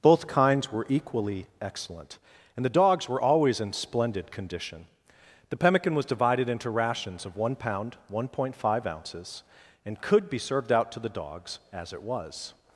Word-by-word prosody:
Both 165 Hz, +1 st, +8 dB
kinds 135 Hz, -1 st, +4 dB
were 110 Hz, +1 st, -3 dB
equally 105 Hz, -, -2 dB, 0.2 s
excellent, -, -, -9 dB, 0.4 s
and 125 Hz, -, -4 dB
the -, -, +3 dB
dogs 185 Hz, 0 st, +5 dB
were 130 Hz, +2 st, -2 dB
always 145 Hz, -7 st, +5 dB
in 105 Hz, -2 st, -4 dB
splendid 115 Hz, -3 st, -2 dB
condition. 85 Hz, -2 st, -9 dB, 0.6 s
The -, -, -5 dB
pemmican 180 Hz, -1 st, +4 dB
was 145 Hz, -, +1 dB
divided 125 Hz, -1 st, +2 dB
into 120 Hz, 0 st, -3 dB
rations 115 Hz, -5 st, -2 dB
of 100 Hz, -, -12 dB
one 115 Hz, +5 st, -1 dB
pound 115 Hz, -1 st, -5 dB
one 110 Hz, +5 st, -4 dB
point 130 Hz, +1 st, -4 dB
five 110 Hz, -5 st, 0 dB
ounces, 85 Hz, +1 st, -10 dB, 0.4 s
and 105 Hz, +1 st, -9 dB
could 205 Hz, 0 st, +4 dB
be 130 Hz, -, -4 dB
served 135 Hz, +2 st, -2 dB
out 115 Hz, 0 st, +4 dB
to 115 Hz, -, -9 dB
the 115 Hz, -2 st, -6 dB
dogs -, -, -9 dB
as -, -, -10 dB
it -, -, -11 dB
was. -, -, -7 dB
120 Hz, 175 wpm, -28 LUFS, 110-135 Hz, 0.6 s, Both